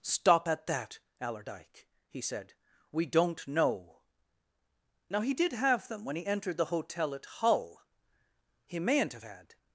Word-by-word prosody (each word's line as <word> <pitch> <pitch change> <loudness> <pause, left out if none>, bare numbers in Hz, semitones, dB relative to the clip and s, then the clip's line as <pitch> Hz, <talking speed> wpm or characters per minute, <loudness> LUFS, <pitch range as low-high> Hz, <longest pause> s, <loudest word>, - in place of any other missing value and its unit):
"Stop 170 -2 +5
at 160 - -1
that, - - -3 0.2
Allerdyke," - - -9 0.2
he - - -10
said. - - -5 0.4
"We 165 +2 0
don't 170 0 +2
know, 100 - 0 1.1
now, 205 +1 +1
he 270 +5 +1
did 345 +5 +2
have 255 0 +2
them 220 -2 -8
when 145 - -4
he 175 +4 -6
entered 200 -4 -2
the 170 - +3
hotel 165 -2 -2
at 140 - -10
Hull! 230 0 +1 0.8
He 175 - -6
mayn't 195 - +2
have 115 -1 -14
had. 95 -6 -16
170 Hz, 155 wpm, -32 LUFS, 155-210 Hz, 1.1 s, Stop